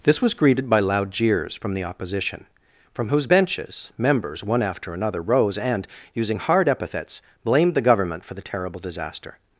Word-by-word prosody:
This 150 - +4
was 240 -3 +4
greeted 130 -3 +3
by 110 -2 +6
loud 100 0 0
jeers 115 +2 +1
from 100 -4 -5
the 95 -1 -3
Opposition, 95 +2 -5 0.5
from 120 -3 -5
whose 145 -1 +1
benches, 185 +4 +1
members, 125 -3 0
one 120 +4 +1
after 95 -4 -5
another, 105 -1 -3
rose, 105 -1 +2
and, 105 -4 -2 0.3
using 110 -1 -2
hard - - +3
epithets, - - -2 0.2
blamed 170 +4 +4
the - - +2
Government 95 -8 +2
for - - -12
the 100 - -12
terrible 90 -2 -7
disaster. 90 -3 -8
110 Hz, 175 wpm, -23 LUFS, 95-130 Hz, 0.5 s, by